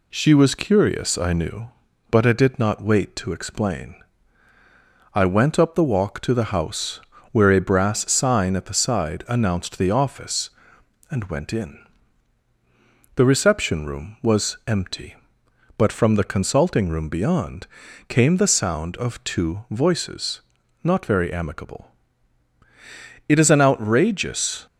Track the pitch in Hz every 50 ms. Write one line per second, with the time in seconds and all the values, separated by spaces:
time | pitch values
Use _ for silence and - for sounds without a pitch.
0 | _ _ - - - 156 151 143 139 135 - - - - 202 214 160 104 - -
1 | - - - - 85 87 85 85 82 80 - 107 117 117 _ _ _ _ _ _
2 | _ _ - 113 113 123 113 - 135 131 - - 113 107 101 - 101 104 110 101
3 | 82 - _ - - 98 82 - - - - - 110 98 80 67 64 60 - -
4 | - _ _ _ _ _ _ _ _ _ _ _ _ _ _ _ _ _ _ _
5 | _ _ _ 104 95 92 92 104 120 147 - - 165 160 - - 165 139 104 92
6 | 98 101 _ - - - 123 123 110 - 107 87 80 - - - - - - -
7 | - _ _ - _ _ - 117 104 98 95 95 90 - 98 92 95 104 107 -
8 | - - - - 139 131 127 110 92 92 95 104 - - 101 - - - 120 101
9 | 80 78 82 85 - - 120 120 113 92 87 85 - - - - 98 90 104 131
10 | 139 131 - - - - - - - - _ _ _ _ - _ _ _ _ _
11 | _ _ 156 123 101 95 80 71 76 - - 113 104 - - - _ _ _ _
12 | _ _ _ _ _ _ _ _ _ _ _ _ _ _ _ _ _ _ _ _
13 | _ _ _ - 131 127 139 - - 202 208 - - - 98 78 76 73 69 71
14 | 76 98 107 _ - 113 110 104 - - - - _ - 110 98 90 - - -
15 | - - - _ _ _ _ _ _ _ _ _ _ _ - - 113 101 - -
16 | 120 110 110 104 92 - - 101 92 - - 135 165 180 - 143 98 85 80 80
17 | 80 76 87 82 98 147 185 160 92 67 65 - - _ - - - - - -
18 | _ _ - 131 120 143 180 185 208 190 - - 117 92 80 76 80 85 90 -
19 | 123 120 - - _ - - - 87 80 85 101 - _ 110 107 143 180 175 -
20 | - - 95 - - - - - _ _ _ _ _ _ _ _ - 156 185 190
21 | - - 107 92 87 85 85 87 85 73 73 - - - - - - _ _ _
22 | _ _ _ _ _ _ _ _ _ _ _ _ _ _ _ _ - - - -
23 | - - - - _ - 151 151 160 160 156 143 139 135 135 - 110 104 113 127
24 | 175 233 208 - - - 58 - - - - - - _ _